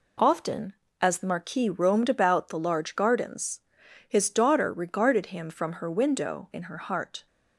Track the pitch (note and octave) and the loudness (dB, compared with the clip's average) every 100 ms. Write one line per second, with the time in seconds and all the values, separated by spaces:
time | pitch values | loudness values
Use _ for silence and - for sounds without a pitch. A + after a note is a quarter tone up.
0 | _ - B3 E4 - D3 G3 - _ _ | _ 2 2 2 -4 -6 -10 -14 _ _
1 | F#3 F3 F#3 F3 - C4 A#3 F3+ F3+ G#3 | 0 0 -2 -2 -2 -2 -2 2 2 4
2 | A#3+ B3+ F#3 F3+ - E3 E3+ D#3+ D#3+ - | 2 2 4 2 0 -4 -2 -2 -4 -2
3 | G#3 A#3+ - - - - _ _ - - | 2 2 -2 -8 -10 -10 _ _ -20 -20
4 | _ G#3 F#3+ - A#3+ D4+ A3 E3+ F3 - | _ 0 2 2 4 4 0 -4 -6 2
5 | B3 A#3 - F#3 E3 - E3 E3+ E3+ E3 | 2 2 -2 -10 -12 -6 -6 -6 -6 0
6 | C#4+ C4 F#3 D2+ - - F3 - - F3+ | 0 0 -2 -6 -10 -14 -12 -14 -6 -6
7 | - - _ _ _ | -6 -14 _ _ _